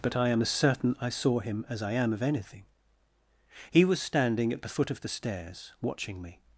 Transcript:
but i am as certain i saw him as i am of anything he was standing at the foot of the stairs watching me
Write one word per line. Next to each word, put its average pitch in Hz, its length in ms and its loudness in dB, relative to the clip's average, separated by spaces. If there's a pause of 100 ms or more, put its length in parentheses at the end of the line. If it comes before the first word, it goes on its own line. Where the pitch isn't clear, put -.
but 120 140 0
i 123 140 2
am 117 120 4
as 113 80 2
certain 127 500 2
i 123 100 -4
saw 120 300 0
him 107 300 -4
as 113 120 -6
i 104 100 -2
am 117 220 0
of 104 80 -4
anything 120 420 -4 (1040)
he 175 160 8
was 180 160 0
standing 117 500 2
at - 100 -6
the - 80 -10
foot - 240 0
of - 100 -6
the - 80 -6
stairs 92 720 -8
watching 107 400 -6
me 87 200 -14 (160)